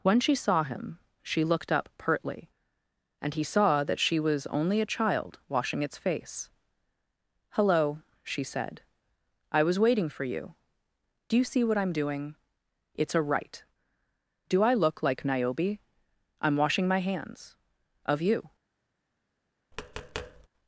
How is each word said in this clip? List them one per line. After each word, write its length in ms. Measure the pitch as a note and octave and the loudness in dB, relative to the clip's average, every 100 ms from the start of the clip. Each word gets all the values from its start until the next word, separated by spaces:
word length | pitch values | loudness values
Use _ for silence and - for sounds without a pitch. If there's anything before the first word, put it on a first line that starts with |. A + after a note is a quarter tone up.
When 160 | F#3+ A#3 | 6 4
she 140 | C4+ | 4
saw 300 | C#4 - E3+ | 2 2 2
him 340 | C#3 B2 - E3 _ _ | 0 -6 -8 -12 _ _
she 200 | - - | -4 -2
looked 280 | D#3+ E3 - | 2 0 2
up 160 | D3+ - - | -2 -2 -6
pertly, 500 | - D#3 C#3 - - _ _ _ _ _ _ _ | -2 -2 -2 -10 -14 _ _ _ _ _ _ _
and 140 | D3 | -6
he 80 | D3+ | -4
saw 400 | D3+ G#3 G3+ D3 | 0 2 4 4
that 160 | D3 - | 0 0
she 200 | - E3 | 0 0
was 280 | D#3 D3 - | 0 0 -2
only 340 | D3 E3 G#3+ | -2 0 0
a 100 | G#3+ | -2
child 460 | - A3 C3 - - _ | 0 2 0 -4 -14 _
washing 360 | C3+ - D3 | -2 -2 -4
its 120 | D3 | -6
face. 540 | - F#3+ D#3 - - - _ _ _ _ _ _ _ _ _ _ | -4 -4 -4 -4 -8 -8 _ _ _ _ _ _ _ _ _ _
"Hello!" 500 | - G#3 E3+ D3 D3+ _ _ | 0 4 4 2 -2 _ _
she 200 | - - | -10 -6
said. 380 | C3+ C3+ - - _ _ _ _ _ _ _ | -6 -6 -6 -10 _ _ _ _ _ _ _
"I 100 | D3+ | 0
was 160 | D#3+ F3+ | 2 4
waiting 320 | A3+ A#3+ D#3+ | 2 2 -2
for 140 | - | -4
you. 320 | C3+ D#2+ - - _ _ _ _ _ _ _ | -6 -6 -10 -18 _ _ _ _ _ _ _
Do 100 | A#3 | 0
you 60 | |
see 200 | B3+ B3+ | 0 0
what 140 | A#3 G#3 | 2 0
I'm 160 | F#3+ | 0
doing? 400 | D#3 D3 C#3+ D3 D3+ _ _ _ _ _ | -2 -2 -4 -8 -14 _ _ _ _ _
It's 180 | - D#3 | -4 0
a 80 | E3 | 0
rite. 420 | D3 C3+ - - - _ _ _ _ _ _ _ _ | 0 -2 -2 -18 -20 _ _ _ _ _ _ _ _
Do 140 | F#3 | 2
I 100 | A3 | 4
look 300 | B3 D#3 - | 4 2 2
like 200 | D3+ C3 | 0 0
Niobe? 540 | C#3 C3 B2 C3 F#3 G#3 _ _ _ _ _ _ | -2 0 0 0 -2 -4 _ _ _ _ _ _
I'm 160 | D3+ D3 | 0 2
washing 300 | D3 - F#3 | 2 2 0
my 140 | F#3 | 0
hands, 540 | F#3 F#3 - - - _ _ _ _ _ - | 0 -4 -8 -16 -20 _ _ _ _ _ -4
of 160 | D3+ | 0
you." 260 | F3 A3 - _ _ _ _ _ _ _ _ _ _ _ _ - - - - - - - - _ | 0 0 -4 _ _ _ _ _ _ _ _ _ _ _ _ -16 -14 -16 -14 -14 -14 -20 -20 _